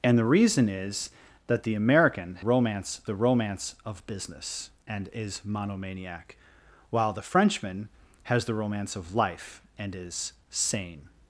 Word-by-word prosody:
And 120 Hz, -1 st, +7 dB
the 115 Hz, -, +4 dB
reason 155 Hz, -, +6 dB
is 95 Hz, +1 st, -4 dB, 0.4 s
that 120 Hz, -1 st, +1 dB
the 110 Hz, -2 st, -1 dB
American 105 Hz, -, +4 dB
romance 110 Hz, -3 st, +1 dB
the 110 Hz, -, -4 dB
romance 110 Hz, -3 st, +1 dB
of 100 Hz, -5 st, -11 dB
business 100 Hz, -5 st, -7 dB, 0.2 s
and 100 Hz, -3 st, -7 dB
is 105 Hz, -3 st, -7 dB
monomaniac, 95 Hz, -4 st, -8 dB, 0.5 s
while 110 Hz, -2 st, +2 dB
the -, -, -9 dB
Frenchman 110 Hz, -, +2 dB, 0.3 s
has 120 Hz, -1 st, +1 dB
the 115 Hz, -2 st, -2 dB
romance 105 Hz, -1 st, -4 dB
of 95 Hz, 0 st, -10 dB
life 115 Hz, -2 st, -1 dB, 0.2 s
and 100 Hz, -2 st, -7 dB
is 90 Hz, -2 st, -6 dB, 0.2 s
sane. 85 Hz, -7 st, -2 dB
105 Hz, 140 wpm, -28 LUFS, 95-115 Hz, 0.5 s, And